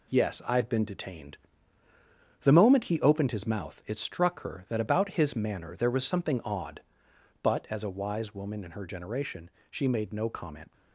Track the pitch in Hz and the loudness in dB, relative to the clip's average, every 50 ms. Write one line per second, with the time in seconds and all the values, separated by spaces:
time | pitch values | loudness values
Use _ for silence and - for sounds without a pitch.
0 | _ _ 127 127 107 87 - - - - 123 127 117 - 113 110 110 104 98 - | _ _ 2 2 2 2 -2 -6 -4 0 0 0 0 2 0 0 0 -2 -4 -10
1 | - - 85 80 71 71 71 - _ _ _ _ _ _ _ _ _ _ _ _ | -10 -10 -10 -12 -14 -16 -18 -20 _ _ _ _ _ _ _ _ _ _ _ _
2 | _ _ _ _ _ _ _ _ - 143 139 165 196 247 277 254 - - 170 156 | _ _ _ _ _ _ _ _ 6 8 10 10 10 10 8 6 4 0 0 4
3 | - 143 151 - 147 123 120 101 92 110 110 104 78 76 - - _ - 110 - | 4 4 4 4 2 0 0 -2 -2 -2 -2 -2 -4 -8 -12 -14 _ -6 -4 -4
4 | - - - - 175 175 170 - - 123 95 92 92 _ 117 110 113 110 139 170 | -4 -4 0 0 0 0 0 -4 -10 -10 -10 -10 -8 _ -2 -2 0 2 2 2
5 | 202 - - - 151 143 - 113 104 107 104 90 82 85 87 - 117 123 120 131 | 2 0 0 0 0 2 2 -2 -2 -2 -4 -6 -8 -10 -4 0 0 0 2 2
6 | - - - 180 - - 139 117 - 110 104 95 82 76 76 - _ _ _ _ | 0 2 0 0 0 0 -2 -2 -2 -2 -4 -4 -4 -8 -10 -14 _ _ _ _
7 | _ _ _ _ _ _ _ _ - 110 110 147 - - 110 107 107 101 92 95 | _ _ _ _ _ _ _ _ 0 0 0 0 -4 -6 -6 -6 -4 -6 -6 -4
8 | 98 104 104 110 113 101 - 98 98 101 107 107 95 87 82 101 98 85 98 87 | -4 -4 -4 -4 -6 -6 -8 -10 -8 -6 -6 -8 -8 -10 -10 -10 -10 -8 -8 -10
9 | 90 90 113 135 143 - - 85 85 87 _ _ _ _ - - 143 131 123 110 | -8 -6 -6 -6 -6 -6 -10 -12 -14 -16 _ _ _ _ -6 -2 0 0 0 0
10 | 107 98 110 104 110 113 - - 95 82 73 76 80 - _ _ _ _ | -2 -4 -4 -4 -4 -4 -4 -8 -10 -10 -12 -14 -16 -20 _ _ _ _